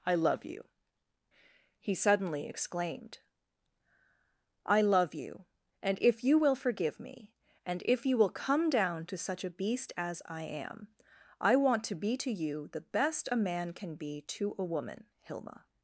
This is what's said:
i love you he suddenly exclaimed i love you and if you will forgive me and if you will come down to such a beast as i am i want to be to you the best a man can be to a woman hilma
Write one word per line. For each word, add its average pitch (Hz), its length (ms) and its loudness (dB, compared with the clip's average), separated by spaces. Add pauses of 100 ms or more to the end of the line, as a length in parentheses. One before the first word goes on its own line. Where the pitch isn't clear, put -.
i 180 100 2
love 160 300 2
you - 200 -10 (1120)
he - 160 -4
suddenly 190 520 2
exclaimed - 720 -6 (1500)
i 208 160 4
love 190 320 4
you 156 320 -10 (360)
and 196 180 0
if 233 240 4
you 285 140 6
will 285 180 4
forgive 190 440 -2
me - 360 -16 (300)
and 180 200 -4
if 247 200 2
you 262 120 2
will 208 120 6
come 302 400 0
down 175 360 0
to 180 120 -8
such - 260 -6
a 180 60 -4
beast 214 460 -4
as 175 300 -4
i 160 160 -10
am - 460 -10 (520)
i 220 160 6
want 254 300 4
to 190 100 -4
be 202 220 0
to 262 140 -2
you 151 360 -2
the 156 140 -8
best 294 500 -2
a 247 40 0
man 175 360 0
can 170 240 -8
be 147 260 -8
to - 360 -4
a 190 60 -2
woman 143 420 -4 (140)
hilma - 460 -12 (180)